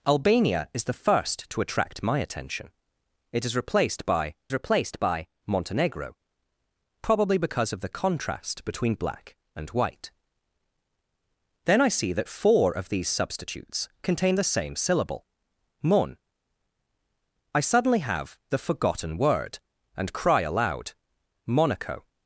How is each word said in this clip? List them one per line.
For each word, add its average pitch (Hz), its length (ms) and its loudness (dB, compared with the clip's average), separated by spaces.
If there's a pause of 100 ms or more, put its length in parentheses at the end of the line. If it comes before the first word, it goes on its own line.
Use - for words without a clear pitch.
Albania 143 640 4
is - 120 -6
the - 120 -2
first - 540 0
to 113 100 -2
attract - 400 -2
my 120 180 0
attention, - 500 -8 (640)
it 117 140 -2
is 117 100 -4
replaced 127 480 0
by 80 300 0 (200)
replaced 151 460 -2
by 85 280 -2 (200)
Montenegro, 95 720 -2 (840)
probably 202 380 2
because 139 340 0
of 98 80 -8
the 98 80 -6
contrast - 800 -4
between 110 300 0
black - 400 -6 (200)
and 76 140 -8
white. 113 400 -4 (1500)
Then 202 160 6
I 277 80 6
see 95 240 -2
that - 160 -2
four 160 460 4
of - 160 -6
these 92 180 -2
substitutes - 800 -6 (140)
contain 185 340 2
the 196 80 0
same 76 320 -2
syllable - 480 -2 (580)
mon. 147 360 2 (1400)
I 147 80 2
suddenly 240 380 4
have 92 380 -6 (120)
the 139 80 0
forgotten 85 580 -2
word, 104 440 0 (360)
and 95 160 -4
cry 151 300 2
aloud, 80 500 -2 (540)
"Monaco." 120 580 0 (220)